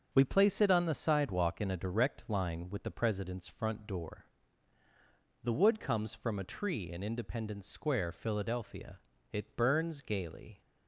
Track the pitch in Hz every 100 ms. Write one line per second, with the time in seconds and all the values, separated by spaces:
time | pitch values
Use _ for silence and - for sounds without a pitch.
0 | _ 135 139 - 202 - 202 180 175 147
1 | - 151 147 90 85 - 98 90 92 95
2 | 131 - - 104 90 82 90 101 - -
3 | 113 95 92 92 - - 110 101 104 92
4 | 82 - - _ _ _ _ _ _ _
5 | _ _ _ _ 120 117 202 214 - 110
6 | 107 - 117 101 92 - 202 135 85 85
7 | 104 117 110 120 107 101 - - 156 123
8 | 87 - 113 104 101 120 110 95 - 92
9 | _ _ _ 104 - - 120 151 165 147
10 | - 101 85 - 53 104 _ _